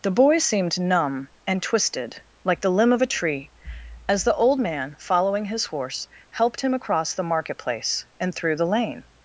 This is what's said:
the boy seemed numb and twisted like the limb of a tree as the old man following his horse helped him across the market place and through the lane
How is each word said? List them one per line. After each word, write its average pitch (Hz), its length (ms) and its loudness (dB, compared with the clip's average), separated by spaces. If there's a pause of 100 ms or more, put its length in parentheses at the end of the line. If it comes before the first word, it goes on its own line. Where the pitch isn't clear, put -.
the 202 60 -2
boy 269 300 6
seemed 185 400 0
numb 151 500 0 (160)
and 190 160 -2
twisted - 600 -4 (200)
like 180 180 0
the 190 100 2
limb 220 200 4
of 247 120 2
a 262 40 4
tree 147 460 -4 (560)
as 202 160 0
the 240 100 4
old 262 280 4
man 147 400 -2
following 196 460 2
his 220 200 -4
horse 131 420 -6 (220)
helped - 320 0
him 262 140 2
across 175 400 -2
the 185 80 -2
market 165 340 -2
place - 480 -4 (140)
and 180 140 -2
through 160 220 0
the 165 100 2
lane 196 380 -2 (220)